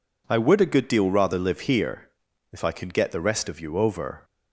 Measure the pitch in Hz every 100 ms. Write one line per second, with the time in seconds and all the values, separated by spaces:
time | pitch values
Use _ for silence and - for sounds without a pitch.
0 | _ _ _ 117 117 208 175 139 117 113
1 | 95 101 92 92 92 85 - 123 71 50
2 | - _ _ _ _ - 85 - 92 98
3 | 104 90 92 107 - 80 80 85 110 87
4 | 67 - _ _ _